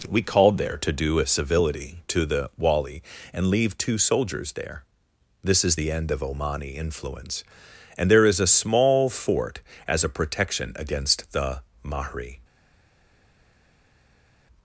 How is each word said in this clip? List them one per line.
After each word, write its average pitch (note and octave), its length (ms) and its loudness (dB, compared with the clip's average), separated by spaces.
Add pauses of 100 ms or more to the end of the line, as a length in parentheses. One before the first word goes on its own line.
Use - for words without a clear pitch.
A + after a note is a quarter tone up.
We F#2+ 120 2
called G2+ 360 6
there - 200 -2
to - 140 -2
do D#2 280 2
a C#2 60 2
civility D2+ 800 0
to E2+ 180 0
the C#2+ 320 -2
wali, D2 460 0 (300)
and F2+ 140 0
leave G#2 300 2
two A2+ 200 -2
soldiers - 560 -2
there. - 300 -10 (600)
This F#2 200 2
is F2+ 120 2
the D#2 180 -2
end D#2+ 200 -2
of C#2 100 -2
Omani C#2 540 -6
influence, C#2+ 680 -10 (540)
and G2 140 2
there A2 140 10
is G2 140 4
a F#2+ 80 2
small C3 640 4
fort C#2 520 -4 (260)
as E2 160 0
a D#2+ 60 -2
protection - 680 -4
against C#2+ 580 -4
the C2+ 280 -2 (240)
Mahri. C2+ 540 -8 (2250)